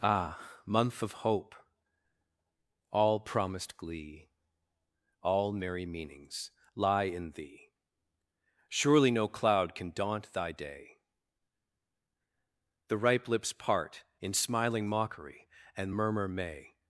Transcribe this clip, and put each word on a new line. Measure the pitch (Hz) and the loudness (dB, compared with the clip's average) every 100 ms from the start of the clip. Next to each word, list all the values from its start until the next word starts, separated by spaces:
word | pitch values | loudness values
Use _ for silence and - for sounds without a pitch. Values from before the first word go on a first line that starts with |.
Ah, | 104 104 82 - - - | 4 2 0 -8 -16 -16
month | - 110 120 - | 0 2 2 -2
of | 110 - | -6 -2
hope! | 113 104 - - _ _ _ _ _ _ _ _ _ _ _ _ _ | 0 0 -2 -20 _ _ _ _ _ _ _ _ _ _ _ _ _
all | 104 107 107 | 2 4 2
promised | - 117 95 95 - - | 0 -2 -2 -4 -10 -12
glee, | 82 82 76 78 - _ _ _ _ _ _ _ _ _ | -10 -8 -10 -16 -20 _ _ _ _ _ _ _ _ _
All | 90 98 101 | 0 2 2
merry | 101 92 90 90 | -2 -4 -4 -6
meanings, | 82 76 71 71 - - _ _ | -8 -10 -14 -14 -12 -12 _ _
lie | - 98 101 | 0 2 2
in | 98 87 85 | 0 -4 -8
thee; | 80 76 - - _ _ _ _ _ _ _ _ _ _ | -10 -14 -16 -20 _ _ _ _ _ _ _ _ _ _
Surely | - 143 151 131 | 0 6 8 6
no | 117 107 | 4 0
cloud | - 113 101 87 - | 2 4 4 2 -4
can | 90 | -8
daunt | 82 101 107 - | -4 -2 -2 -4
thy | 95 85 | -6 -6
day. | 78 76 71 - - _ _ _ _ _ _ _ _ _ _ _ _ _ _ _ _ _ _ _ | -8 -12 -12 -18 -20 _ _ _ _ _ _ _ _ _ _ _ _ _ _ _ _ _ _ _
The | 107 | 2
ripe | 120 123 123 | 4 2 2
lips | 113 - | -2 -2
part | - - 98 76 - _ _ | -4 2 2 0 -12 _ _
in | 95 | -4
smiling | 98 - 117 117 113 104 | -2 0 0 2 0 0
mockery, | 107 110 - 73 - _ - - - | -2 -2 -6 -16 -18 _ -20 -16 -8
And | 95 | -4
murmur, | 101 107 107 98 | -2 0 0 -2
"May." | 92 87 73 65 _ | -4 -6 -8 -18 _